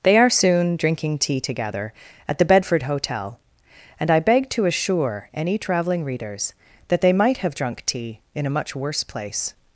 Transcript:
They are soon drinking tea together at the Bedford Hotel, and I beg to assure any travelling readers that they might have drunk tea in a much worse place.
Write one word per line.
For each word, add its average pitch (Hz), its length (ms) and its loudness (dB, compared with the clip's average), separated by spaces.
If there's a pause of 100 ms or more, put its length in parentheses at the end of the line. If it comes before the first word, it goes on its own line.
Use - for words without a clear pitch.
They 196 140 6
are 247 120 6
soon 175 480 2
drinking 156 420 -2
tea 139 200 -2
together 107 540 -6 (340)
at 156 120 -4
the 175 60 6
Bedford 180 380 4
Hotel, 120 540 -6 (640)
and 160 100 0
I 160 100 6
beg 247 300 4
to 214 160 0
assure 151 680 -2
any 170 240 -2
travelling 175 460 -2
readers 117 500 -6 (340)
that 175 140 2
they 185 120 6
might 220 240 2
have 165 160 -2
drunk 123 320 -6
tea 117 340 -8 (140)
in 143 120 -4
a 139 40 0
much 147 260 -4
worse 143 280 -6
place. - 500 -8 (220)